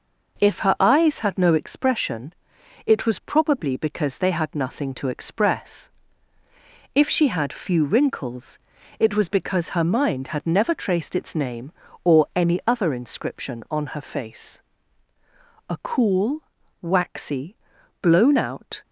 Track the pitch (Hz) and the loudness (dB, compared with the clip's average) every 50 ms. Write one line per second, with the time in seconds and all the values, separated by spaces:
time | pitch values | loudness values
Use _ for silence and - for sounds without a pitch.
0 | _ _ _ _ _ _ _ - 202 208 - - - 208 - _ - 208 262 320 | _ _ _ _ _ _ _ 2 2 2 2 2 0 0 2 _ 4 4 4 4
1 | 339 311 - - - 202 185 - 180 175 160 156 - - - - - 262 247 - | 4 2 0 0 -4 -4 0 2 4 4 4 2 0 -4 -8 -2 0 0 0 0
2 | - - 123 110 120 165 _ _ _ _ _ _ _ - - - - - 220 214 | -4 -6 -6 -8 -8 -12 _ _ _ _ _ _ _ -20 -20 -10 2 2 2 2
3 | - 233 214 - _ - - 302 311 - 285 - - 143 131 - - 151 _ - | 2 -2 -2 -2 _ 0 0 0 2 2 0 0 0 -4 -2 -2 -4 -6 _ -2
4 | 160 139 - - 180 190 170 160 160 - - 151 135 123 - - 143 135 131 - | -4 -4 -2 -2 -2 -2 0 -2 -4 -4 -2 -4 -4 -4 -4 -6 -6 -6 -6 -4
5 | - 131 127 - - - - - 208 196 135 113 - - - - - - _ _ | -4 -4 -4 -4 -8 -10 -2 0 0 0 0 -2 -6 -16 -18 -18 -20 -20 _ _
6 | _ _ _ _ _ _ _ _ _ _ _ _ _ - - - _ _ _ 277 | _ _ _ _ _ _ _ _ _ _ _ _ _ -20 -20 -20 _ _ _ 0
7 | 294 - - - 311 254 180 170 147 139 - - - - 180 165 151 139 170 262 | 2 2 2 2 2 2 2 -2 -4 -4 -4 -10 -4 0 2 2 2 2 2 2
8 | 294 269 - - - 123 123 127 - - - _ _ _ _ _ - - - _ | 2 2 0 -4 -8 -8 -8 -10 -14 -16 -20 _ _ _ _ _ -20 -20 -2 _
9 | 226 202 202 208 196 - - 190 - - - 180 165 - - 175 160 170 190 247 | 0 2 2 0 0 0 0 -2 -2 0 -2 -2 -2 -2 -2 0 0 2 2 2
10 | 294 240 143 127 135 - - 147 - 165 165 190 226 - 320 - - - 180 170 | 0 0 -2 -4 -6 -6 -6 -4 -2 0 2 2 2 0 -2 -4 -2 -2 -2 -2
11 | 156 - - 180 - - - 160 139 127 120 117 120 151 _ _ - - - _ | -2 -4 -4 -4 -4 -2 -4 -4 -4 -4 -6 -10 -12 -14 _ _ -20 -20 -20 _
12 | _ 175 165 156 151 _ _ 180 175 170 170 180 _ - 247 - 214 165 131 123 | _ 6 6 6 6 _ _ 0 2 2 0 0 _ -2 0 0 0 -2 -2 -4
13 | 123 - - - - 131 - - - - 123 117 - _ 156 151 151 135 - 147 | -6 -8 -10 -6 -8 -8 -8 -6 -8 -8 -8 -10 -8 _ -4 -4 -4 -4 -6 -10
14 | - - - 151 117 110 110 - - - - - _ _ _ _ _ _ _ _ | -10 -6 -8 -8 -8 -8 -14 -18 -18 -18 -20 -20 _ _ _ _ _ _ _ _
15 | _ _ _ _ _ _ _ _ _ _ _ _ _ - 175 - - - - - | _ _ _ _ _ _ _ _ _ _ _ _ _ -8 -8 -8 -6 -4 0 0
16 | 240 208 190 185 196 233 294 311 _ _ _ _ _ _ _ _ - 165 185 180 | 2 2 2 2 0 0 -2 -6 _ _ _ _ _ _ _ _ -4 0 0 0
17 | 180 - _ - - - 147 127 135 180 - _ _ _ _ _ _ _ _ _ | 0 -2 _ -14 -6 -4 -4 -4 -4 -8 -14 _ _ _ _ _ _ _ _ _
18 | - 175 165 170 220 277 294 240 139 120 131 - - _ - - _ _ | 4 4 6 6 6 6 4 2 0 -2 -6 -10 -12 _ -16 -16 _ _